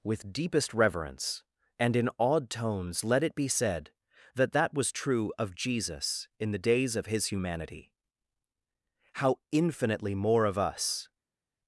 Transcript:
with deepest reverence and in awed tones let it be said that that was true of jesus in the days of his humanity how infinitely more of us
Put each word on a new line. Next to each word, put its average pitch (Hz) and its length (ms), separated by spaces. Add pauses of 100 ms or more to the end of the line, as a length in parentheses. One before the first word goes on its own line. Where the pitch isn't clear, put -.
with 104 300
deepest 160 400
reverence 87 680 (340)
and 120 180
in 120 220
awed 131 320
tones 98 540
let 120 180
it 160 140
be 139 120
said 92 440 (420)
that 127 180
that 156 220
was 139 180
true 117 460
of 101 160
jesus 90 720 (120)
in 110 100
the 101 80
days 117 380
of 98 100
his 107 220
humanity 85 680 (1200)
how 135 220 (160)
infinitely 120 640
more 107 320
of 98 120
us - 520 (580)